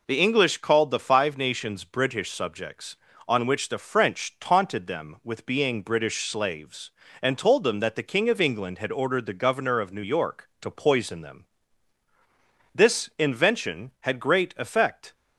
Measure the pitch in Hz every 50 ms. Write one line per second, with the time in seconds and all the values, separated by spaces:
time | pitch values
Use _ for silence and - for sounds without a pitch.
0 | _ - 135 135 175 214 226 226 185 151 - - - - 151 151 156 139 123 120
1 | - - 131 131 139 156 139 135 135 127 123 - - 110 104 92 - _ - 127
2 | 131 127 123 107 87 - - - 95 85 80 - 90 76 73 _ - - - _
3 | _ _ _ - - - 117 120 120 123 139 - - - 117 101 - - - 214
4 | 214 135 92 - - - _ _ - - 175 190 190 - - 110 90 92 90 80
5 | 78 76 76 _ _ 117 113 - _ - 127 139 143 131 120 107 90 - 113 113
6 | 110 107 - - - - - 107 104 95 82 76 78 - - - - - _ _
7 | _ - - - - 131 131 - - 208 262 285 180 123 104 104 110 110 - -
8 | 110 - - 190 220 240 220 196 180 139 117 104 98 92 92 - 107 107 113 -
9 | 131 131 131 127 113 107 98 90 127 127 131 135 131 131 123 117 104 87 95 104
10 | 101 98 135 170 123 78 - - - _ _ _ - 95 - - - 151 139 123
11 | 98 - 98 82 78 71 65 69 _ _ _ _ _ _ _ _ _ _ _ _
12 | _ _ _ _ _ _ _ _ _ _ _ _ _ _ _ 131 196 233 - -
13 | - - _ - 156 143 123 113 156 196 233 226 - 101 80 82 107 131 _ _
14 | - 131 131 123 - 135 196 190 185 - - - 123 - - 220 214 123 - _
15 | - - _ _ _ _ _